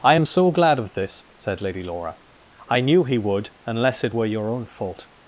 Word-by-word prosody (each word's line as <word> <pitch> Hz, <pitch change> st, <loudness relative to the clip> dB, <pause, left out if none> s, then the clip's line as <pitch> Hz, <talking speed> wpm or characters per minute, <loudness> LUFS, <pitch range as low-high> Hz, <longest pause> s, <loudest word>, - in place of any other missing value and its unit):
"I -, -, +8 dB
am 160 Hz, 0 st, +5 dB
so 180 Hz, +4 st, +5 dB
glad 160 Hz, -5 st, +5 dB
of 105 Hz, -5 st, -7 dB
this," 95 Hz, 0 st, -4 dB
said -, -, -4 dB
Lady 95 Hz, -2 st, -5 dB
Laura. 85 Hz, -2 st, -8 dB, 0.5 s
"I 120 Hz, +1 st, +3 dB
knew 160 Hz, +8 st, +5 dB
he 130 Hz, -5 st, 0 dB
would, 105 Hz, -1 st, -2 dB, 0.2 s
unless 120 Hz, +3 st, 0 dB
it -, -, -3 dB
were 115 Hz, -1 st, 0 dB
your 110 Hz, 0 st, -3 dB
own 120 Hz, 0 st, -5 dB
fault." -, -, -10 dB
115 Hz, 215 wpm, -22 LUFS, 100-135 Hz, 0.5 s, I